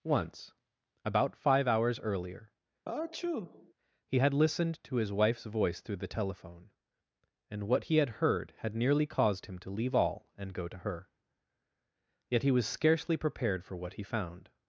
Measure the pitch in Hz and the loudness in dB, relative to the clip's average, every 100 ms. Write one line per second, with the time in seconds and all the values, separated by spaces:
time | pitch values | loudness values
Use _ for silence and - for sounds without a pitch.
0 | 160 135 82 - - _ _ _ _ _ | 2 0 0 -10 -20 _ _ _ _ _
1 | 110 104 139 - 147 135 127 113 120 120 | 0 2 2 0 4 4 4 2 2 0
2 | 107 98 90 90 107 _ _ _ - 254 | -2 -2 -4 -10 -16 _ _ _ -8 -6
3 | 339 - 349 294 175 - - _ _ _ | -6 -6 -4 -4 -6 -16 -20 _ _ _
4 | _ 127 139 139 156 - 165 160 - 123 | _ 2 2 4 2 2 -4 -4 -4 -2
5 | 107 101 107 113 113 110 95 87 - 98 | 0 2 2 2 -4 0 0 0 -6 -6
6 | 95 - 98 90 87 85 90 _ _ _ | -4 -4 -4 -6 -14 -18 -20 _ _ _
7 | _ _ _ _ _ 104 104 131 - 156 | _ _ _ _ _ -6 2 0 4 2
8 | 139 - 156 92 - - 113 110 123 147 | 2 0 0 0 -4 -6 -6 0 2 2
9 | 147 - 113 98 - 90 - 101 123 127 | 2 2 2 2 -6 -10 -6 -4 0 2
10 | 85 85 _ - 98 90 85 92 107 85 | 2 0 _ -10 -8 -6 -6 -6 -6 -8
11 | - _ _ _ _ _ _ _ _ _ | -12 _ _ _ _ _ _ _ _ _
12 | _ _ _ 120 131 127 113 - 156 160 | _ _ _ 0 2 2 0 0 2 2
13 | - 160 156 - 117 92 - 90 87 - | -2 -2 -2 -2 -2 -2 -6 -8 -8 -8
14 | 98 113 87 87 - _ | -6 -4 -4 -8 -18 _